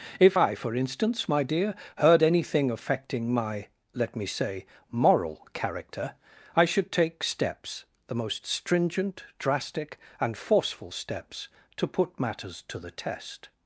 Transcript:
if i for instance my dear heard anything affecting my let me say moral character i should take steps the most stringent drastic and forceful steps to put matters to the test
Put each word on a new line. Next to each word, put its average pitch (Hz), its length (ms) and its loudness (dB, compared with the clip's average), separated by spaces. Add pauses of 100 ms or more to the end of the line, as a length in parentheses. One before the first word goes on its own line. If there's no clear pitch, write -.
(180)
if 185 200 8
i 127 180 4
for 113 200 -4
instance 131 540 -2
my 147 140 2
dear 170 320 -2 (220)
heard 160 260 6
anything 160 480 2
affecting 120 600 -2
my 107 360 -2 (300)
let 117 160 -2
me 104 120 -4
say 98 380 -4 (260)
moral 117 640 2
character 95 640 -6 (400)
i 170 100 6
should 180 260 0
take 165 320 0
steps - 640 -6 (220)
the 127 80 -6
most 113 320 -6
stringent 180 760 -2 (140)
drastic 143 600 -4 (220)
and 117 160 0
forceful - 540 0
steps - 600 -10 (280)
to - 100 -2
put - 340 -2
matters 104 480 -6
to - 100 -10
the 87 120 -10
test - 580 -10 (160)